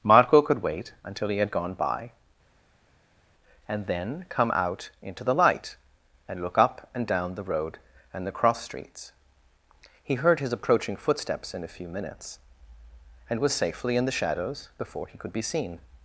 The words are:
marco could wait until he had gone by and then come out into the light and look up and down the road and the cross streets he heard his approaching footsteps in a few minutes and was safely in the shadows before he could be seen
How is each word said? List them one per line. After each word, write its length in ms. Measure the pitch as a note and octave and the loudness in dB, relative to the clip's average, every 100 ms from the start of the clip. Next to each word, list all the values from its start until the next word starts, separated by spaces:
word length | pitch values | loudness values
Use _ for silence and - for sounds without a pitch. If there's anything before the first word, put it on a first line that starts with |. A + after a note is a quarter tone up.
marco 380 | G#2 A2+ B2 D3+ | 10 8 10 6
could 220 | D3 D3 | 6 0
wait 300 | E2 D#2+ - - | 0 -4 -10 -14
until 220 | F#2 G2+ G#2 | -14 -6 -2
he 100 | G2+ | 0
had 140 | G2+ | 0
gone 240 | F#2 F2 | 0 -4
by 340 | F#2 C#2 A#1 A#2+ _ _ _ _ _ _ _ _ _ _ _ _ _ _ - - | -2 -2 -2 -8 _ _ _ _ _ _ _ _ _ _ _ _ _ _ -20 -6
and 180 | G#2+ G2 | -4 -2
then 380 | F2 F#2+ D#3+ F3+ | -2 -4 -6 -6
come 200 | - A#2 | 0 0
out 380 | - F2+ F#2 - _ | 2 -2 -4 -12 _
into 220 | - F#2 | -14 -4
the 100 | A2+ | -2
light 420 | C#3+ E3+ E2 - - _ _ _ _ - | 4 4 2 -8 -18 _ _ _ _ -12
and 140 | F2+ | -6
look 160 | F2 - | 0 4
up 320 | A#2+ - - | 4 2 -10
and 120 | B2 A2 | -6 -2
down 280 | F#2 F2+ | 0 -2
the 80 | F#2 | -6
road 360 | F#2+ D#2+ D#2 - _ - _ | -4 -2 -2 -8 _ -20 _
and 120 | F#2+ F#2 | -8 -6
the 60 | |
cross 300 | - A#2 A2+ | 2 2 2
streets 500 | - C2 - - - _ _ _ _ _ _ _ - _ | -8 -12 -14 -18 -20 _ _ _ _ _ _ _ -20 _
he 120 | - | -4
heard 260 | B2+ D#3+ D#3+ | 2 4 2
his 140 | C3+ | 0
approaching 420 | A#2 - A#2 - G2 | -4 2 2 2 -4
footsteps 560 | - - - - - | -2 -2 -2 -6 -6
in 120 | F#2 | -10
a 40 | E2+ | -10
few 200 | - F2 | -10 -8
minutes 500 | F2+ E2 - - - - - - - - - - - - | -6 -8 -10 -16 -16 -20 -20 -20 -20 -20 -20 -20 -20 -6
and 120 | A#2 | 0
was 120 | C#3 | 0
safely 440 | - F2 - B2 A#2+ | 0 -2 -2 0 2
in 100 | B2+ | 0
the 60 | |
shadows 580 | - E2 D#2+ F#2+ C#3+ - - | 0 -2 -2 -4 -6 -14 -10
before 280 | F2+ - E2 | -8 -8 -10
he 100 | - | -10
could 160 | - | -6
be 80 | - | -4
seen 380 | - E3 F#2+ E2+ - - | -4 -4 -6 -10 -16 -20